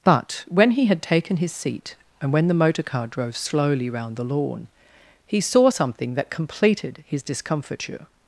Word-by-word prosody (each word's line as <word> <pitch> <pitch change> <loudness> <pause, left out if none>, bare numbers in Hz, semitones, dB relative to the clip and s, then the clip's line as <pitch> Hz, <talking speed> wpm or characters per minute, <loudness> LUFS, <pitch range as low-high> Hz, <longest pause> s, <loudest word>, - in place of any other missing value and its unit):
But, - - +3
when 210 +7 +6
he 265 +2 +3
had 190 -7 +2
taken 170 +3 +1
his 175 0 -2
seat - - -7 0.3
and 140 - -2
when 155 +3 +4
the 180 - +3
motor 165 -1 +3
car 125 -6 -5
drove 120 0 -6
slowly 145 -4 0
round 115 -2 -7
the 120 - -6
lawn, 140 +3 -4 0.6
he 210 -1 0
saw 250 +8 +6
something 125 - -1
that 140 - -3
completed 170 +1 0
his 145 -3 -5
discomfiture. 145 +1 -6
155 Hz, 175 wpm, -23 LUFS, 130-175 Hz, 0.6 s, when